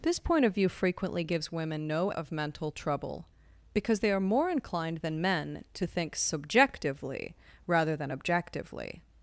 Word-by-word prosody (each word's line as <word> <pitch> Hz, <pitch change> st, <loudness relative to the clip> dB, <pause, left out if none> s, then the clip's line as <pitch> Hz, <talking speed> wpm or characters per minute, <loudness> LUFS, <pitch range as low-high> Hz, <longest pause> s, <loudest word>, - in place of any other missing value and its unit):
This 340 Hz, +2 st, +2 dB
point 325 Hz, -6 st, +4 dB
of 210 Hz, -5 st, +2 dB
view 195 Hz, -2 st, +4 dB
frequently 185 Hz, -1 st, -1 dB
gives 165 Hz, -1 st, -2 dB
women 160 Hz, -2 st, -4 dB
no 160 Hz, +5 st, +1 dB
of 165 Hz, -4 st, -6 dB
mental 150 Hz, 0 st, -4 dB
trouble, 145 Hz, -1 st, -5 dB, 0.5 s
because 210 Hz, 0 st, +2 dB
they 215 Hz, -2 st, +4 dB
are 195 Hz, -, +3 dB
more 240 Hz, -, +3 dB
inclined 170 Hz, -, -2 dB
than 160 Hz, 0 st, -4 dB
men 180 Hz, -6 st, 0 dB
to 180 Hz, -, -2 dB
think 170 Hz, -3 st, -4 dB
subjectively 150 Hz, -, +2 dB, 0.3 s
rather 160 Hz, -2 st, +3 dB
than 145 Hz, -3 st, -5 dB
objectively. 175 Hz, +6 st, -3 dB
170 Hz, 155 wpm, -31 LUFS, 155-195 Hz, 0.5 s, point